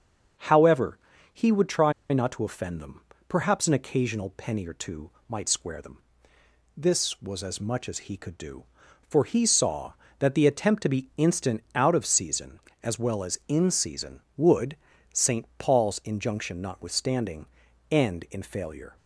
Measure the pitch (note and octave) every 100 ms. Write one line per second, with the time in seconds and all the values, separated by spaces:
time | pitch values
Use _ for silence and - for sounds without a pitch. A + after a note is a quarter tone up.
0 | _ _ _ _ - D#3 E3 D3 G2+ -
1 | _ _ _ - A3+ G3+ G3 - D3+ D3+
2 | - C3+ B2 - G#2+ - F2+ E2+ D2 -
3 | _ - _ F3 D#3 G3+ - C#3+ - C3+
4 | B2 A2 F#2+ - - A2 E2+ D#2+ - D#2
5 | D#2 _ _ A2 F#2 - F2 D#2 - -
6 | _ _ _ _ _ _ _ - D#3+ E3+
7 | - - G2 F#2+ F#2+ - G#2 B2 - -
8 | - G2+ - E2 D#2 C2 - _ - _
9 | _ D3+ C3 A#3 A3+ - G#2+ D2 B1 -
10 | - _ C3+ C3+ C#3+ C#3+ G#3 G#3 D3+ C3
11 | - - D#3+ - C3+ A2 _ B2 C#3 E3+
12 | - - E2+ - C2+ B1+ _ _ A#2 A2+
13 | A#2+ G#2+ F#2 - - D3 F3+ - E2+ C#2+
14 | C#2+ C2+ _ - E3 B2+ B2+ - _ _
15 | _ - - A#2 - _ - B2+ G#2+ -
16 | - G#2 A#2+ G#2+ - F2 F#2+ - F2 -
17 | - B2+ G#2 D#2 D2+ _ _ _ _ D3+
18 | A#2+ E2+ - G2 - G2+ E2 D2 - _